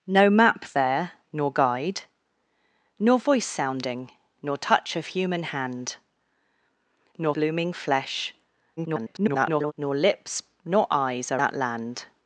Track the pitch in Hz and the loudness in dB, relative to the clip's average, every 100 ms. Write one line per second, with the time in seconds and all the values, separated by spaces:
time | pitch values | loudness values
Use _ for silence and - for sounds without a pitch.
0 | - 190 202 208 226 - - 143 131 135 | 4 6 6 8 6 2 -4 0 2 0
1 | 175 - _ 151 143 135 131 123 160 196 | -2 -10 _ -2 0 2 2 2 -4 -8
2 | - _ _ _ _ _ _ _ _ _ | -14 _ _ _ _ _ _ _ _ _
3 | 220 254 - 269 - - 135 131 127 123 | 2 4 4 2 0 -4 -2 -2 -4 -6
4 | 127 _ _ _ 143 143 - - - 170 | -10 _ _ _ -6 -6 2 2 2 -8
5 | - 185 185 175 160 143 131 123 123 - | -6 -4 -2 -2 -4 -6 -6 -6 -10 -12
6 | _ _ _ _ _ _ _ _ _ _ | _ _ _ _ _ _ _ _ _ _
7 | _ - 160 151 156 165 170 175 - 135 | _ -4 -2 0 0 0 -4 -4 -2 -2
8 | 131 - - - _ _ _ - 160 156 | -2 -8 -10 -12 _ _ _ -10 -4 -4
9 | 110 - 202 139 127 151 147 147 143 139 | -6 -2 0 2 2 0 -2 -4 -4 2
10 | 185 - - - _ _ 160 196 - 143 | 2 0 -8 -10 _ _ 0 0 2 0
11 | 131 123 123 131 143 - 127 117 117 123 | 0 -2 -2 0 0 0 -4 -4 -8 -10
12 | - _ | -16 _